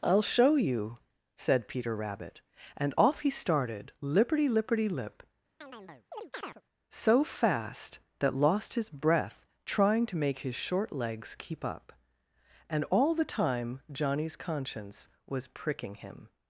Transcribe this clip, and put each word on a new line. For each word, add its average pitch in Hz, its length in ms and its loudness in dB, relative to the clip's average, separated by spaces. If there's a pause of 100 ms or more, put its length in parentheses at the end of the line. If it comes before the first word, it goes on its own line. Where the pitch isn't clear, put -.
"I'll 202 200 4
show 277 320 6
you," 123 420 0 (400)
said 131 300 2
Peter 117 280 -4
Rabbit, 101 460 -6 (340)
and 143 200 -2
off 254 240 4
he 285 100 0
started, 123 640 -2 (100)
lipperty 226 460 2
lipperty 220 420 0
lip, 127 340 -6 (1700)
so 240 340 4
fast - 760 -2 (220)
that 139 120 2
lost 151 400 2
his 226 160 -2
breath 143 560 0 (220)
trying 214 400 2
to 180 100 -4
make 143 220 0
his 127 160 -6
short 190 360 -4
legs 113 460 -6
keep - 260 -10
up. - 300 -8 (800)
And 151 140 0
all 269 280 4
the 311 120 2
time 123 580 -2 (100)
Johnny's 147 420 0
conscience 131 760 -6 (180)
was 131 200 -4
pricking - 460 -6
him. - 380 -14 (200)